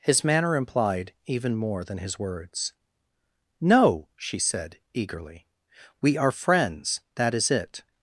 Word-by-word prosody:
His 145 -2 +5
manner 160 +2 +3
implied 105 -9 -1
even 125 -2 -2
more 110 -5 -3
than 95 0 -9
his 95 0 -6
words. 90 -3 -5 0.9
"No!" 175 - +6
she - - -7
said, - - -1 0.2
eagerly. 85 0 -8 0.6
"We 145 +2 +4
are 135 -3 +3
friends. 130 - +1
That 120 0 +1
is 115 - +3
it. - - -2
115 Hz, 135 wpm, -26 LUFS, 90-145 Hz, 0.9 s, No